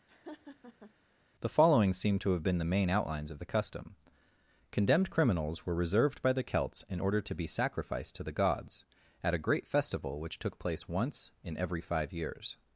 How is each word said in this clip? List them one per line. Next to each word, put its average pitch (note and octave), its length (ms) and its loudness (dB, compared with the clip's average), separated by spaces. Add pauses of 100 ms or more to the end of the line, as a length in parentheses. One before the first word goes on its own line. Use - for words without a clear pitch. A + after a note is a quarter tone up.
(1400)
The A2+ 100 -2
following C3 440 6
seem G2+ 260 2
to G2 120 2
have E2+ 100 2
been F2+ 160 2
the E2+ 180 2
main F#2+ 140 2
outlines D#2 400 -2
of D2+ 80 -8
the F2 80 -8
custom. - 500 -4 (760)
Condemned D3 400 4
criminals E2+ 560 2
were E2+ 80 0
reserved G2 440 2
by C3 120 2
the B2+ 100 0
Celts - 480 -2
in F2+ 100 -4
order G2+ 220 2
to F#2+ 140 -6
be D#2+ 120 -2
sacrificed - 680 -4
to - 80 -8
the D#2 100 -6
gods - 540 -2 (360)
at F2 120 0
a D#2+ 100 -4
great C#3 220 0
festival D2+ 520 -2
which D#2 200 -6
took - 180 -4
place E2 320 -4
once F#2+ 440 -4 (120)
in E2 140 -4
every E2+ 240 -2
five D#2 280 -2
years. - 460 -6 (180)